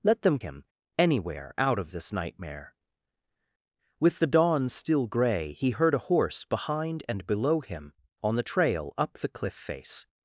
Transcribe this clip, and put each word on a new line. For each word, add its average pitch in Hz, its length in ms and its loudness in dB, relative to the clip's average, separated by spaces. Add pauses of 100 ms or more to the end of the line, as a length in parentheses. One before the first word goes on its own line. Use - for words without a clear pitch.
Let 220 200 2
them 151 160 4
him, 69 260 -10 (340)
anywhere 87 580 0
out 135 220 2
of 82 120 -8
this 87 200 -6
nightmare. 82 640 -8 (1200)
With 165 200 4
the 165 80 4
dawn 160 400 4
still 139 400 0
gray 104 460 0
he 131 180 0
heard 147 240 2
a - 160 -4
horse 151 340 2
behind 156 640 -4
and 98 180 -4
below 127 340 0
him 76 340 -10 (280)
on 110 140 0
the 120 140 -2
trail 98 480 0
up 151 160 -4
the - 160 -6
cliff - 240 -6
face. - 520 -10 (180)